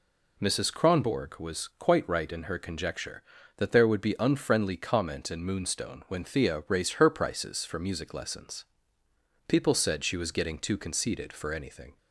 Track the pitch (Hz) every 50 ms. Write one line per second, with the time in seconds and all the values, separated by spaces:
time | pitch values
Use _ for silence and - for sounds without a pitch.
0 | _ _ _ _ _ _ _ _ 101 101 - - 101 - - - - 165 175 156
1 | - 117 - 69 69 - - - 82 82 82 - - - _ _ - - 175 170
2 | - - 87 82 80 76 85 85 73 98 90 82 - - 82 78 90 85 - -
3 | - - - - _ - - - - - _ - 101 - - 120 117 110 110 101
4 | - 107 98 - 110 131 143 135 - - 113 110 104 95 92 - - - - 113
5 | 95 80 73 82 - - 87 85 87 92 95 95 92 - - - - - - -
6 | - _ 95 90 87 - - 143 123 92 80 76 - - 98 92 90 - - -
7 | 156 160 156 - - - - - - 98 - - - - - 80 85 95 95 78
8 | 78 - - 69 - - - - - - - - - _ _ _ _ _ _ _
9 | _ _ _ _ _ _ _ _ _ - - 165 - 156 139 - - 95 80 76
10 | - - - 87 85 82 - - 85 82 78 76 - - 107 92 - 85 78 -
11 | - 120 95 - - - - - - 76 78 80 69 - - - 65 60 - _
12 | _ _